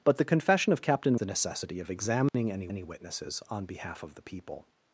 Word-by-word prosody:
But 145 - +6
the 155 - +3
confession 175 +6 +5
of - - -1
Captain 140 -5 +3
The 105 - -2
necessity 95 -2 -2
of 90 - -10
examining 115 +4 +1
any 95 -2 -7
any 95 0 -8
witnesses 85 -1 -8
on 100 -2 -6
behalf 90 -4 -10
of - - -14
the - - -19
people. 90 -1 -13
110 Hz, 205 wpm, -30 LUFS, 95-145 Hz, -, But